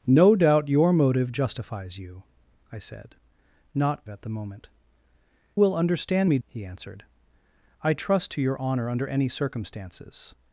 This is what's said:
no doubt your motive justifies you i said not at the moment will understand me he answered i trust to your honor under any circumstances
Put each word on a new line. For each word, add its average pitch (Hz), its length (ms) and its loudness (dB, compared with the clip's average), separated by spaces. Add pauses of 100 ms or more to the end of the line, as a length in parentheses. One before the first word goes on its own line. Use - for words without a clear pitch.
no 170 280 8
doubt 151 320 4
your 147 260 4
motive 131 380 2
justifies 104 640 -6
you 90 260 -16 (480)
i 110 80 -12
said - 360 -16 (580)
not 143 340 -2
at 104 140 -14
the 107 80 -10
moment 104 380 -10 (880)
will 196 200 4
understand 175 560 2
me 143 200 4
he 104 180 -10
answered 95 380 -14 (800)
i 156 120 0
trust - 380 0
to 147 100 -4
your 131 180 0
honor 127 300 -2
under 123 180 -2
any 139 200 0
circumstances - 1040 -8 (180)